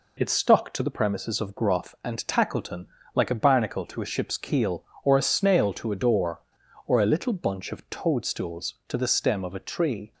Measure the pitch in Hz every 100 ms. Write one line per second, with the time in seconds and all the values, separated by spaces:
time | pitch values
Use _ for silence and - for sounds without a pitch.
0 | _ - 117 - - 226 - - 135 -
1 | 104 101 - 104 101 - 107 90 - -
2 | 131 113 - - 214 120 - 90 92 _
3 | - - 117 117 143 131 107 - 87 -
4 | 104 - - - - 143 104 87 _ -
5 | 139 135 135 - 196 180 104 92 117 98
6 | 123 107 87 80 _ _ _ - - 123
7 | 104 165 - 190 101 95 - - _ -
8 | 170 135 - - 90 85 - - _ 120
9 | 123 - 131 101 92 95 - - 165 104
10 | 104 _